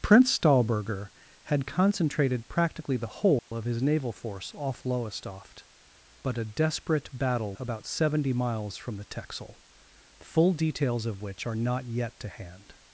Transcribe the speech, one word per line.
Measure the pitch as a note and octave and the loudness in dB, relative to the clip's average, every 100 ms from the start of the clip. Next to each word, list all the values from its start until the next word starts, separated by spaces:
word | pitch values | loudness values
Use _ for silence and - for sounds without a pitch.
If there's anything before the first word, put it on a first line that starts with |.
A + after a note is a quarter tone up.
Prince | - A3 B3+ - | 8 8 8 4
Stahlberger | D#3+ C3+ A2+ A2 G2+ G2 G#2 - - - | 6 6 4 0 -2 -6 -8 -14 -20 -20
had | - C#3+ C3+ | -2 -2 0
concentrated | - G3 - D#3 - C3+ B2 - | 2 2 4 0 2 2 0 -2
practically | - E3+ - - B2+ | 0 0 -2 -4 -2
the | G#2+ | -4
whole | - G3+ C3 - | 0 2 2 0
of | A#2 | -6
his | A2+ A#2 | -4 0
naval | C#3 D3+ B2+ | 2 2 -2
force | - A2+ G2 - | -6 -8 -8 -10
off | G#3+ C#3+ B2 | -6 -6 -4
Lowestoft, | B2+ B2 A2+ - G#2+ F#2+ - - - _ - - - - | -4 -2 -4 -8 -10 -12 -16 -20 -20 _ -20 -20 -20 -8
but | C3+ A#2 | -4 -4
a | |
desperate | A2 G#2 D#3 - - D#3 - | -4 0 0 0 -2 -2 -2
battle | B2 C3 A#2+ G#2+ G2 | -4 -2 0 -2 -6
about | A#2+ A2+ - | -6 -8 -8
seventy | - D#3 D3+ C3+ | 0 0 2 0
miles | B2 B2 A2+ G#2 - | 0 0 -2 -6 -8
from | - G2+ | -8 -8
the | |
Texel, | G2+ - - - G#2 - _ - - - - - | -8 -10 -10 -12 -12 -16 _ -20 -20 -20 -20 -20
full | - D#3+ F3 | -2 4 4
details | D#3 D#3+ - C3 A#2+ A2 | 4 -2 0 0 0 -2
of | G2 | -4
which | G#2 F#2+ A#2+ | -8 -6 -4
are | A2+ | 0
not | A#2+ B2+ B2 | 0 -2 -2
yet | A#2 A#2 - | -4 -4 -6
to | G#2 | -12
hand. | - F2+ F#2 G2+ - - | -10 -14 -14 -20 -20 -20